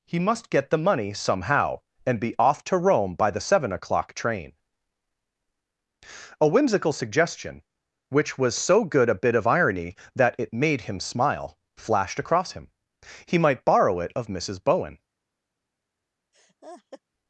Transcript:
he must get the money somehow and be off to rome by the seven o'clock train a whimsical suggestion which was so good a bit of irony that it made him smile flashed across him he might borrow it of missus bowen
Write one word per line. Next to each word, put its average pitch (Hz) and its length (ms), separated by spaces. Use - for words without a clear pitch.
he - 140
must 208 320
get 139 220
the 160 80
money 147 340
somehow 98 680
and 123 120
be 113 200
off 131 240
to - 140
rome 147 360
by 104 160
the 101 120
seven 156 300
o'clock 87 440
train 95 380
a 156 60
whimsical 202 440
suggestion 113 720
which 147 260
was 123 200
so 208 280
good 131 260
a 107 120
bit 117 140
of 107 100
irony 113 500
that 120 240
it 117 140
made 139 280
him 98 180
smile 110 560
flashed 101 420
across 170 360
him 71 180
he 180 100
might 151 260
borrow 151 360
it 87 160
of 123 120
missus 95 300
bowen 95 400